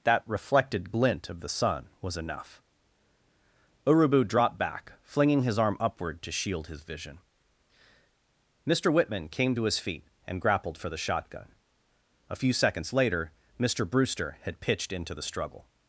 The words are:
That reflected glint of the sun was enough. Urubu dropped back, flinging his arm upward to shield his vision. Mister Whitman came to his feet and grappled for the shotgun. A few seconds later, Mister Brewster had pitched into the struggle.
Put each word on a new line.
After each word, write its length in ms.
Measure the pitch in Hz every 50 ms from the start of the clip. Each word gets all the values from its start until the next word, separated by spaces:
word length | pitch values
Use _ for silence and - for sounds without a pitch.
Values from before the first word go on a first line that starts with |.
| _
That 200 | 117 117 - -
reflected 640 | - 110 92 - - 139 139 - - - 98 90 92
glint 400 | - 113 127 127 - - - -
of 120 | 92 85
the 80 | - -
sun 400 | - - 123 107 85 67 60 - _ _
was 160 | - 92 82
enough. 440 | 87 82 80 76 65 - - - - _ _ _ _ _ _ _ _ _ _ _ _ _ _ _ _ _ _ _ _ _ _ _ _ _
Urubu 400 | 135 156 160 160 139 139 135 123
dropped 320 | 92 101 117 120 - -
back, 360 | - 95 80 - - _ - - _ _
flinging 400 | - - 147 143 147 147 143 127
his 160 | 123 104 110
arm 180 | 113 107 101 -
upward 420 | 113 110 - - 87 82 76 82 -
to 80 | 87
shield 360 | 78 - - 104 92 80 76
his 160 | 80 80 73 76
vision. 360 | - 80 76 - 76 69 82 _ _ _ _ _ _ _ _ _ _ _ _ - _ _ _ _ _ _ _ _ _ _ _ _ _ _ _ _
Mister 260 | 143 170 - - 180
Whitman 360 | 147 170 - - 110 95 78 85
came 260 | - - 127 131
to 100 | 127 113
his 160 | 113 107 95 -
feet 260 | - 101 82 - - _ _ _ _
and 140 | - 92 92
grappled 360 | - 110 101 95 - 87 76
for 120 | - - 87
the 80 | 76
shotgun. 500 | 80 - - 87 80 - _ - - - - _ _ _ _ _ _ _ _ _ _ _ _ _ _ _ _
A 80 | -
few 160 | - - 127
seconds 420 | 120 - 131 110 - 87 80 - -
later, 380 | 135 131 117 87 85 80 - _ _ _ _ _
Mister 280 | - 120 120 - - 110
Brewster 520 | 87 - 131 135 - - - 85 71 - -
had 200 | - - 80 _
pitched 300 | - - 110 90 - -
into 240 | 98 87 82 - 80
the 80 | 78 -
struggle. 440 | - - 92 78 76 64 - - _ _ _ _